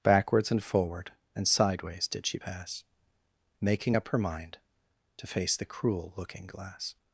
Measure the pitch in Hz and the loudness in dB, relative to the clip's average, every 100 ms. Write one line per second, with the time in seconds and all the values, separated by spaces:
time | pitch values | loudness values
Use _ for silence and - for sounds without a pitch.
0 | - 98 - 110 104 113 - 101 87 87 | 8 6 6 2 4 -2 2 0 0 -6
1 | - _ _ - 95 - 101 92 85 87 | -12 _ _ -2 2 4 4 2 -6 -6
2 | - - - - - 92 90 - _ _ | -6 -4 -6 -6 -8 -10 -10 -12 _ _
3 | _ _ _ _ _ _ 104 104 - 113 | _ _ _ _ _ _ 2 2 2 0
4 | - 127 95 80 82 - _ _ _ _ | 2 0 0 -4 -10 -16 _ _ _ _
5 | _ - - 107 87 - - - 123 92 | _ -14 -6 -2 0 0 -2 -2 -2 -2
6 | 82 92 90 - 92 - 95 92 - - | -4 -10 -12 -12 -14 -12 -14 -12 -14 -14
7 | _ | _